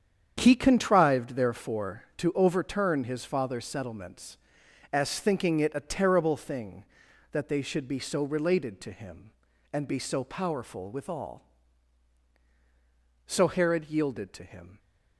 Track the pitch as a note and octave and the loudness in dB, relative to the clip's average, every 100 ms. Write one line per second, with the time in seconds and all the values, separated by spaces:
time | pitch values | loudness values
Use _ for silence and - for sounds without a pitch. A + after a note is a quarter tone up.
0 | _ _ _ - A#3+ B3+ C4+ B3 - G3 | _ _ _ 4 6 8 6 4 6 6
1 | D3+ C3 A#2+ B2 B2 A#2 - A2 G2 G#2 | 6 4 0 0 0 0 -6 -4 -4 -8
2 | - - E3+ F#3+ F#3 F3+ - G3+ G3 D3 | -18 -4 -2 4 4 2 -2 -2 0 0
3 | A#2+ B2+ - C#3 C3 B2 - D3 B2+ A2 | -2 -8 -4 -4 -2 -4 -6 -8 -8 -10
4 | F2+ - - - _ _ _ _ - C#3+ | -14 -16 -20 -20 _ _ _ _ -4 -2
5 | C#3+ - G#3+ F#3+ F#3 D#3+ D3+ D3 - - | 0 0 0 2 2 2 0 -2 -6 0
6 | G3 F#3 D#3+ C#3 - C#3 G#2 F#2 - _ | 4 4 2 -2 -4 -8 -8 -16 -20 _
7 | _ _ _ D3+ C#3+ C#3+ C3 D#3+ B2+ C3+ | _ _ _ -6 -2 -4 -2 -6 -4 -8
8 | - D3 C#3+ D3+ D#3+ F#3 B2+ F#2+ - F#2+ | -4 -4 -2 -2 0 0 -2 -10 -16 -14
9 | G2+ E2+ G#2 _ _ _ _ D3+ C3+ C3+ | -14 -16 -20 _ _ _ _ -6 -4 -4
10 | - C#3+ B2 - F#3 C#3+ A2+ G#2+ F#2+ B2+ | -2 -4 -4 -6 -4 -4 -8 -12 -8 -10
11 | - D#3+ F2 A#1+ _ _ _ _ _ _ | -8 -8 -8 -12 _ _ _ _ _ _
12 | _ _ _ _ _ _ _ _ _ _ | _ _ _ _ _ _ _ _ _ _
13 | _ _ - - F3 F#3 E3+ E3+ D3+ D#3 | _ _ -6 2 2 4 2 0 -2 -2
14 | C#3+ A2+ G2 - F2+ F#2+ F2 G2+ _ _ | 0 -4 -12 -12 -18 -18 -20 -20 _ _
15 | _ | _